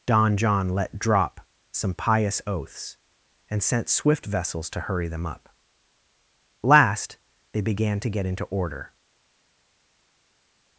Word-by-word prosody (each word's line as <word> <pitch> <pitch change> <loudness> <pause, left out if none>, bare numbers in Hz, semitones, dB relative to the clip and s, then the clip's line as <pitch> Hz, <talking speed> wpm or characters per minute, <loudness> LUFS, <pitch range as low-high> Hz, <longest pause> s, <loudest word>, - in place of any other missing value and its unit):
Don 110 -3 +4
John 100 -3 +2
let 95 +2 -3
drop 105 -6 +1 0.3
some 95 - -2
pious 110 -1 +1
oaths, 95 -5 -7 0.5
and 105 -1 -2
sent 120 +4 +1
swift 150 0 +3
vessels 85 -5 -3
to - - -6
hurry 90 -4 -3
them 80 +1 -6
up. 80 - -10 1.2
Last - - +6 0.3
they 105 - -2
began 105 0 -1
to 120 - -2
get 100 -2 -3
into 95 0 -4
order. 90 -7 -5
100 Hz, 120 wpm, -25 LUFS, 90-110 Hz, 1.2 s, Last